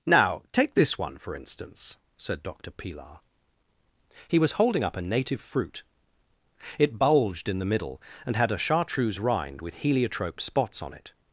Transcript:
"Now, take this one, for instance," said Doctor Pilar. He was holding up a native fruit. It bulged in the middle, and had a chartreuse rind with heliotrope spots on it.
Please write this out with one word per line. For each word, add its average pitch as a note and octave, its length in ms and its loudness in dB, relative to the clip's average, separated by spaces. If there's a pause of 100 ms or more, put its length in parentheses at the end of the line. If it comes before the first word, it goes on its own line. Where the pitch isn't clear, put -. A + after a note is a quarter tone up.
"Now, G#2+ 340 6 (100)
take C4+ 220 0
this - 240 4
one, C#2+ 220 -6
for D#2+ 160 -8
instance," - 600 -10 (200)
said F2+ 240 -6
Doctor - 300 -10
Pilar. D2 480 -12 (1080)
He E3+ 120 4
was D#3 140 4
holding G#3 300 2
up F2 140 -2
a F#2+ 40 -4
native A#2+ 380 -2
fruit. - 440 -4 (960)
It C3 220 2
bulged B2+ 500 4
in F#2 100 0
the F#2+ 100 -2
middle, E2+ 320 -2 (240)
and A#2 120 -2
had A#2 160 2
a G#2 60 -2
chartreuse C3 600 0
rind D#2+ 420 -2
with E2+ 140 -8
heliotrope B2 640 -2
spots - 420 -4
on C#2 120 -10
it. - 200 -20 (200)